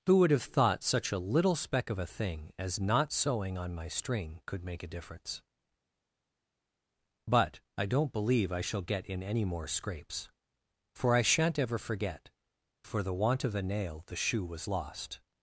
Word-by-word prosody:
Who 185 +1 +9
would 180 -4 +7
have 145 -4 +6
thought - - +3
such - - +2
a 100 - 0
little 160 - +3
speck 130 -5 -1
of 105 - -3
a 90 - -3
thing 80 -6 -6
as 95 0 -3
not 120 +10 +3
sewing 100 -10 +1
on 90 -1 -5
my 80 0 -8
string 90 -4 -3
could 100 -3 -7
make 90 -1 -8
a 90 - -9
difference? 85 0 -9 1.9
But - - +4 0.2
I 100 - 0
don't 135 +5 +1
believe 110 -2 +2
I 90 0 -2
shall 100 +2 -2
get 95 +1 -3
in 95 -2 -5
any 105 +3 -1
more 85 -4 -4
scrapes, - - -4 0.6
for 120 -1 +3
I 120 - +6
sha'n't 160 +9 +5
ever 120 -4 +1
forget 110 -2 -5 0.5
"'For 105 - -2
the 95 -1 -3
want 115 +8 +2
of 120 -5 0
a 100 - -1
nail 95 -5 -3
the 90 - -10
shoe 105 +3 +1
was 85 -2 -7
lost.'" - - -5
100 Hz, 185 wpm, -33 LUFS, 90-120 Hz, 1.9 s, Who